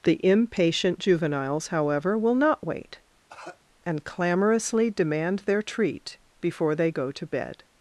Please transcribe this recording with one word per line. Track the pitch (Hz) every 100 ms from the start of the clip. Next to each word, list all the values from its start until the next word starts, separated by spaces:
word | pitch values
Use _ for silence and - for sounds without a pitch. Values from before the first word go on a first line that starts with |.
The | - 160
impatient | 185 202 233 - 165 165 185 175
juveniles, | - 170 160 139 135 147 -
however, | 165 147 147 175 220
will | 220
not | 247 302 -
wait, | 170 - - - _ _ _ - - - _ _ 175
and | 156
clamorously | - - 175 180 202 226 - 220 233
demand | 208 160 151 165 196
their | - 202
treat | - - 190 - - - _ _
before | 175 - 160
they | 156 165
go | 160 135
to | - 160
bed. | 135 123 - _ _